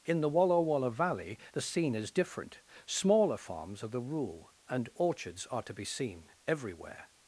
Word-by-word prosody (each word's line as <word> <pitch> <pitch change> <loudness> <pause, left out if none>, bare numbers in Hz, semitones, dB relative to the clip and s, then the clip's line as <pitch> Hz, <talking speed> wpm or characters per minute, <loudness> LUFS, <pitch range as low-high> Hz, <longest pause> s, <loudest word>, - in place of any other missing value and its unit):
In 165 -1 +2
the 150 - +3
Walla 175 +2 +6
Walla 145 -6 +3
valley 115 - -1
the - - -3
scene 160 -7 +1
is 110 -1 -4
different. 180 -1 -2 0.3
Smaller 205 +1 +5
farms 100 +2 -10
are 110 - -5
the 125 +3 -3
rule 125 - -5 0.2
and 125 -1 -2
orchards 100 - -1
are - - -4
to - - -11
be 105 - -9
seen 100 - -5 0.2
everywhere. 115 - -4
130 Hz, 175 wpm, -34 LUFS, 105-165 Hz, 0.3 s, Walla